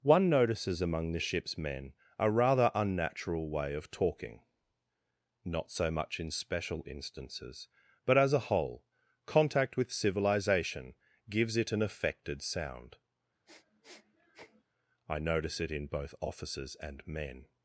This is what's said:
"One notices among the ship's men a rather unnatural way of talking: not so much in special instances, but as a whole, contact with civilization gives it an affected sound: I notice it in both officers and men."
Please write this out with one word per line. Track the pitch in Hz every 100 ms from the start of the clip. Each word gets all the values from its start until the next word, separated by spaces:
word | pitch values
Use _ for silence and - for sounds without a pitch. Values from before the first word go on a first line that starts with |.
"One | 139 170 185
notices | 143 117 110 - 85
among | 87 82 82
the | 82
ship's | - 87 - -
men | 78 67 67 _ _ -
a | 110
rather | 110 123 131 120
unnatural | 107 104 90 82 - - 82 78
way | 76 71
of | 73 -
talking: | - 90 - 58 55 _ _ _ _ _ _ _ _ _ _
not | 90 82 -
so | - 82
much | 80 - -
in | 82
special | - - 87 - 80 69
instances, | 71 - - 67 - 64 - - _ _ _
but | - 131
as | 139
a | 139 -
whole, | 95 69 60 _ _ _ _
contact | - 156 156 139 131
with | - 123
civilization | - 104 95 101 104 98 92 - - 65 - _ _ -
gives | 104 113 113
it | 113
an | 107
affected | 107 - 78 - - 71
sound: | - 90 73 62 65 - _ _ _ _ _ - _ _ - - _ _ _ - - _ _ _ _ _ -
I | 76
notice | 78 82 78 -
it | 80
in | 76 73
both | 73 71 -
officers | - - - - 67 -
and | 76 69 -
men." | 78 73 64 64 _